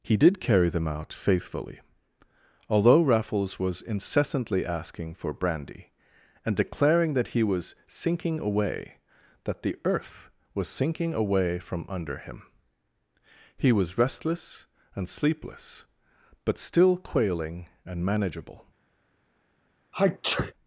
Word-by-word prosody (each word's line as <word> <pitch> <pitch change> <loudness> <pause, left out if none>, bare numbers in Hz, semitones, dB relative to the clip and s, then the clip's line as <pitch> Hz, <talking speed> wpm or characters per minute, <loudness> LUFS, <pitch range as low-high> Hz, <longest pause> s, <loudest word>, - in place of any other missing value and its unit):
He 110 - +2
did 185 - +6
carry 95 -8 +4
them 80 -1 -2
out 75 +1 -6
faithfully, 95 -3 -2 0.9
although 115 +9 +7
Raffles 110 - +1
was 95 -1 -2
incessantly 115 -1 +1
asking 85 -1 -6
for 75 -3 -6
brandy, 80 -6 -5 0.5
and - - -1
declaring 155 +2 +3
that 125 -3 0
he 115 - +1
was 95 -5 -1
sinking 170 -1 +1
away, 105 -5 -2 0.5
that - - -5
the - - -3
earth - - -3 0.2
was - - -1
sinking 165 +4 +1
away 95 -5 +1
from 85 -1 -7
under 85 -8 -6
him. - - -14 1.1
He 130 - +4
was 95 -5 +1
restless 160 +8 +1 0.3
and 95 -3 -5
sleepless, 155 - -2 0.6
but - - 0
still 180 +1 +5
quailing 85 - -2 0.2
and 85 -1 -6
manageable. 100 -3 -3
100 Hz, 115 wpm, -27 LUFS, 90-140 Hz, 1.1 s, although